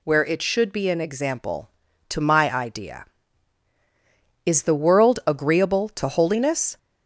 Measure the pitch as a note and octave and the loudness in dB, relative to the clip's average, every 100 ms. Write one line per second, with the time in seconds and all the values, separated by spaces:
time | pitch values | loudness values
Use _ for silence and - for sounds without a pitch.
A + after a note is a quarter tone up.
0 | - D#3 D#3 D#3+ - - A3+ G#3 F#3+ E3+ | 0 0 0 -4 -2 -2 -2 -2 -4 -2
1 | D#3 C3+ C#3 B2+ - D#2 - _ _ _ | -6 -6 -6 -6 -6 -8 -10 _ _ _
2 | _ - D3+ D#3 D3 B2+ A#2+ G#2+ F2+ - | _ -4 2 2 2 -2 -6 -10 -12 -16
3 | - _ _ _ _ _ _ _ _ _ | -20 _ _ _ _ _ _ _ _ _
4 | _ _ _ _ - E3 - D3 D#3 F#3+ | _ _ _ _ -2 0 0 2 4 6
5 | A3+ B3 - C#3 C#3 E3 F#3+ F#3+ G#3 - | 6 4 -2 -2 0 2 2 0 -4 -6
6 | C#3 - E3+ A3 C4+ E4 - - _ _ | -4 0 2 2 0 -2 -6 -10 _ _